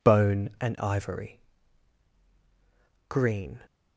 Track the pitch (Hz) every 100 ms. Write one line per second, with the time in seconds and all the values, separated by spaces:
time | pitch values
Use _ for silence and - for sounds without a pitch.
0 | - 104 101 101 101 - 123 - 101 101
1 | 98 90 104 - _ _ _ _ _ _
2 | _ _ _ _ _ _ _ _ _ _
3 | _ 139 123 104 87 120 - _ _